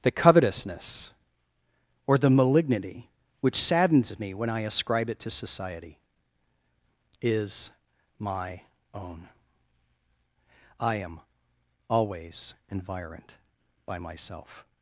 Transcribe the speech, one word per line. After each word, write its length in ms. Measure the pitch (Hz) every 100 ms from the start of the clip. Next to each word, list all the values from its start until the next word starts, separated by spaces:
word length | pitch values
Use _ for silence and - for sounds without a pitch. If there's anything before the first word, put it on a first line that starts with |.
The 80 | 127
covetousness 1000 | - 170 165 120 - 98 85 - - - _ _ _ _ _ _ _ _ _ -
or 100 | 135
the 120 | 143
malignity 760 | 135 131 147 156 110 92 123 - _ _ _
which 160 | 131 -
saddens 640 | - 170 180 151 113 -
me 140 | 101
when 160 | 95 113
I 120 | 113
ascribe 480 | 107 - - 113 113
it 100 | 113
to 120 | 113
society, 680 | - 117 - 92 85 82 76 _ _ _ _ _ _ _ _ _ _ _ _
is 480 | 120 110 104 - - _ _ _ _ _
my 420 | 104 95 92 90 _ _ _
own. 360 | 104 90 85 92 _ _ _ _ _ _ _ _ _ _ _ _ _ _ _
I 160 | 117 107
am 240 | 87 82 _ _ _ _ _ _ _
always 680 | 113 107 90 82 - - - _
environed 640 | 98 90 92 82 82 - - _ _ _ _ -
by 140 | 90
myself. 680 | 85 82 - 85 - - _ _